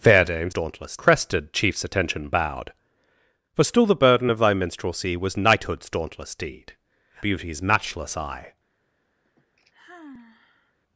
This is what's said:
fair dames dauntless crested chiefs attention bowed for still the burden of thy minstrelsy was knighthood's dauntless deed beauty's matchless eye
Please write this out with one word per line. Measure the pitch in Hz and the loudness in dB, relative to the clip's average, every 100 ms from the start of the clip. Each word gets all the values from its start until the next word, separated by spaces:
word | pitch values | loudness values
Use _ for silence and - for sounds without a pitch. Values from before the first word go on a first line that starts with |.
fair | 120 98 | 8 6
dames | 90 82 87 | 4 -2 -4
dauntless | 92 80 - - - | -4 -6 -10 -14 0
crested | - 156 - 90 76 | 4 4 2 -4 -4
chiefs | - 101 - | -2 -2 -2
attention | - 101 85 - 73 | -4 -2 -2 -6 -4
bowed | 87 78 65 - _ _ _ _ _ _ _ _ - | -2 -2 -6 -14 _ _ _ _ _ _ _ _ 0
for | |
still | 147 240 | 2 4
the | 220 190 | 2 4
burden | 127 123 123 | 4 4 2
of | 110 | 2
thy | 110 | 2
minstrelsy | 98 87 - 92 85 95 87 | 2 -2 -4 -8 -4 -4 -4
was | 95 101 | -4 0
knighthood's | 95 95 - 82 - | 4 2 0 -8 -6
dauntless | 87 80 - 76 | -6 -6 -10 -16
deed | - 85 65 - - _ _ _ _ | -12 -12 -12 -20 -20 _ _ _ _
beauty's | 104 90 87 76 | -4 -4 -6 -6
matchless | 95 107 - 85 71 | 0 0 0 -10 -8
eye | - 73 64 - _ _ _ _ _ _ _ _ _ _ _ _ _ - 349 302 247 226 220 _ _ _ _ _ | -8 -8 -12 -16 _ _ _ _ _ _ _ _ _ _ _ _ _ -20 -20 -18 -18 -20 _ _ _ _ _ _